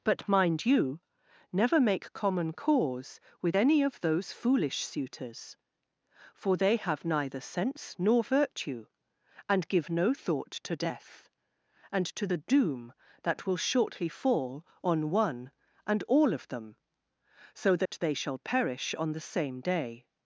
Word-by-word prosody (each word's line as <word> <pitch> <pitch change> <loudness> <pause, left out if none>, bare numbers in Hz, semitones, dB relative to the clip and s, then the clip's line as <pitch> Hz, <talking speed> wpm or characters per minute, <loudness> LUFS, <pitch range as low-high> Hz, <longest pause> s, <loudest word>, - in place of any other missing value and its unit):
But 215 - +1
mind 185 -4 +3
you 195 - +3 0.5
never 240 - +4
make 210 -8 +1
common 180 -6 -1
cause 150 - 0 0.2
with 175 +1 +1
any 280 +9 +6
of 280 -2 -2
those 170 +2 0
foolish 240 - +1
suitors, 125 -3 -8 0.8
for 190 -1 0
they 195 +5 +4
have 160 -9 -3
neither 145 -5 -1
sense 250 - -5
nor 225 +6 +4
virtue, 225 - -1 0.6
and 190 -4 +2
give 175 -5 +1
no 170 +8 +2
thought - - -3
to - - -5
death - - -7 0.6
and 195 -2 +1
to 205 +4 -4
the 180 -3 -1
doom 145 - +1 0.3
that 165 +3 -2
will 185 -1 +1
shortly 210 -5 +1
fall 155 - -1 0.2
on 160 -4 +1
one 150 - 0 0.3
and 210 0 +1
all 280 -1 +6
of 140 - -6
them, 110 -3 -9 0.8
so 190 -2 +3
that 185 +2 -2
they 160 -3 +1
shall 135 -2 -3
perish 245 - -1
on 160 -1 -1
the 160 - -7
same 140 -6 -4
day. 125 -8 -3
180 Hz, 145 wpm, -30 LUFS, 145-215 Hz, 0.8 s, any